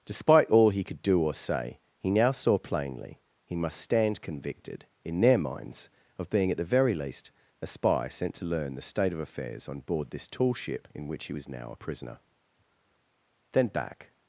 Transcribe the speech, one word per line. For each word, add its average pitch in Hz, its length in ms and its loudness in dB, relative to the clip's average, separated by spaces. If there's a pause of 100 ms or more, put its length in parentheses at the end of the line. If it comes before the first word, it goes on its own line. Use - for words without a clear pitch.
Despite 156 440 6
all 110 220 8
he 98 120 0
could - 180 -8
do 92 180 4
or 78 140 2
say, 65 460 -4 (200)
he 92 100 -2
now 110 220 4
saw 113 260 2
plainly, 64 640 -6 (240)
he 90 100 -6
must 85 260 -2
stand 110 400 0
convicted, 71 640 -10 (180)
in 85 180 -2
their 120 160 6
minds, 67 520 -8 (280)
of 92 120 -6
being 95 200 2
at 92 80 0
the 85 80 -2
very 123 280 2
least 71 380 -6 (300)
a 90 60 -6
spy 73 400 0
sent - 280 -6
to 87 100 -8
learn 78 300 -2
the 67 60 -8
state 95 320 -2
of 80 60 -6
affairs 62 500 -8
on 69 120 -10
board 76 280 -4
this - 180 -10
tall 127 260 0
ship - 420 -8
in 73 120 -8
which 78 180 -8
he 76 80 -8
was 73 160 -8
now 60 240 -10
a 57 40 -12
prisoner. 64 440 -10 (1300)
Then 127 160 4
back 65 440 -8 (160)